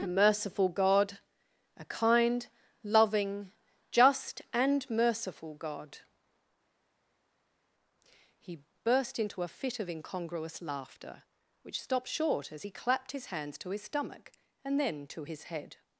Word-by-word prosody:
A 195 - -3
merciful 200 0 +4
God 195 +2 +3 0.6
a - - -13
kind, 235 +1 +3 0.4
loving, 205 -2 +3 0.4
just, 265 +2 +6
and 270 +3 +2
merciful 225 -9 0
God" 150 -1 -9 2.4
he 175 -2 -11 0.3
burst 250 +2 +2
into 205 -4 -2
a 175 - -2
fit 245 +6 -5
of 200 - -3
incongruous 165 0 -6
laughter, 145 -6 -9 0.4
which - - -5
stopped 255 -1 -2
short 310 - 0
as 150 - -11
he 205 - -8
clapped 255 +6 -1
his 275 -3 -7
hands 150 -5 -6
to 185 - -8
his 205 +2 -4
stomach 290 +5 -6 0.3
and 280 +1 +1
then 155 - -2
to 155 - -9
his 150 0 -9
head. 160 -3 -8
205 Hz, 130 wpm, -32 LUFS, 170-240 Hz, 2.4 s, just